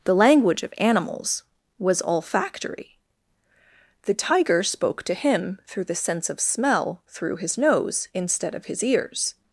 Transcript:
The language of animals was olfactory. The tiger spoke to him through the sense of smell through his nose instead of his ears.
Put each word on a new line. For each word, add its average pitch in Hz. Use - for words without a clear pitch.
The 185
language 226
of -
animals -
was 185
olfactory. -
The 202
tiger 262
spoke -
to 175
him 190
through -
the -
sense 170
of -
smell 220
through -
his 196
nose 233
instead 180
of 175
his -
ears. -